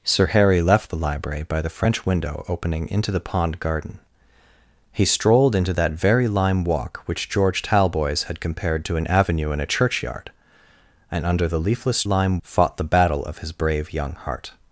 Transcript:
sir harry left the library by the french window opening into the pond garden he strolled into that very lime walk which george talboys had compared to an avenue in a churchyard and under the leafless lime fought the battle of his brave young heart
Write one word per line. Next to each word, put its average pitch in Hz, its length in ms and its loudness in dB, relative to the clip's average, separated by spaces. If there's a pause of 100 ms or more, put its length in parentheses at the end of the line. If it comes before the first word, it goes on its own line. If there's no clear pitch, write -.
sir - 240 2
harry 95 360 4
left 98 260 4
the - 60 -6
library 73 520 -4
by 80 140 -2
the 82 80 -4
french - 360 -2
window 80 420 -2
opening 82 420 -4
into 104 220 -2
the 95 80 -2
pond 85 400 -2
garden 80 400 -6 (920)
he - 140 2
strolled 123 500 4
into 95 180 2
that 82 180 0
very 107 360 2
lime 95 360 2
walk 82 420 -4
which - 240 -6
george 95 320 0
talboys 80 640 0
had - 180 -8
compared 80 440 -2
to 85 120 -2
an 80 100 -2
avenue 85 440 2
in 73 100 -2
a 71 60 -4
churchyard - 640 -4 (800)
and 82 140 -2
under 87 220 2
the 82 120 -2
leafless 113 440 -2
lime 95 400 2
fought - 360 0
the 82 60 -2
battle 80 420 2
of - 140 -10
his 80 120 -8
brave 78 400 -2
young 73 220 -4
heart - 380 -10 (200)